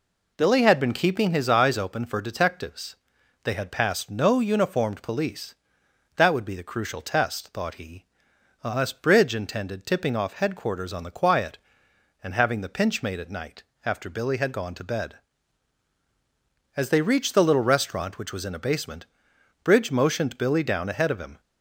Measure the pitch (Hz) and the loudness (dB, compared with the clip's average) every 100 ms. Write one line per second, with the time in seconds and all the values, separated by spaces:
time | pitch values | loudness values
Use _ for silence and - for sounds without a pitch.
0 | _ _ _ - 160 262 233 151 131 117 | _ _ _ 0 4 6 6 6 4 2
1 | 180 190 202 160 123 117 135 107 95 117 | 0 2 0 2 4 4 4 2 -6 -6
2 | 117 104 110 - 180 180 - - - - | -4 -4 -6 0 0 0 -12 -10 -16 -16
3 | _ _ _ _ - 101 92 - 110 90 | _ _ _ _ -6 -4 -6 -2 -2 -2
4 | - 104 165 254 214 214 190 - 110 101 | -6 0 2 2 0 0 0 0 -2 -2
5 | - 117 160 - - _ _ _ _ _ | -6 -4 -4 -6 -16 _ _ _ _ _
6 | _ - 175 139 101 92 87 117 107 87 | _ 2 4 4 -4 -8 -8 -6 -6 -8
7 | - 156 113 - - - 85 - 80 85 | -2 0 0 -4 -10 -8 -8 -8 -16 -18
8 | _ _ _ _ _ _ 117 120 131 - | _ _ _ _ _ _ -6 -4 -4 -2
9 | 151 214 143 113 98 110 95 95 - 180 | 4 4 4 -2 -4 -6 -6 -10 -4 -2
10 | 151 117 95 - 202 185 117 92 92 92 | 0 -2 -2 -2 -4 -2 -6 -4 -6 -8
11 | 85 - 180 160 87 - _ _ _ _ | -10 0 2 2 0 -10 _ _ _ _
12 | _ _ 95 98 120 113 92 - 214 - | _ _ -4 2 2 0 -6 0 0 0
13 | 110 90 85 95 80 - _ _ 117 104 | -4 -4 -8 -10 -10 -16 _ _ -4 -4
14 | 98 90 123 131 135 117 87 90 92 113 | -6 -6 -4 -2 -2 -4 -6 -8 -6 -4
15 | 80 - _ _ _ _ _ _ _ _ | -4 -10 _ _ _ _ _ _ _ _
16 | _ _ _ _ _ _ _ - 131 156 | _ _ _ _ _ _ _ -6 0 2
17 | 160 269 - 202 160 143 117 139 - 92 | 2 0 2 2 4 4 4 2 0 -6
18 | 90 - 107 95 98 85 120 147 - - | -6 -8 -10 -8 -8 -4 -2 -4 -4 -14
19 | - _ _ _ _ _ - 220 233 127 | -16 _ _ _ _ _ 4 4 4 2
20 | 151 - 143 - 127 156 120 92 90 98 | 2 2 -2 0 0 0 0 -2 -2 -2
21 | 160 110 71 73 _ _ | -2 -2 -8 -16 _ _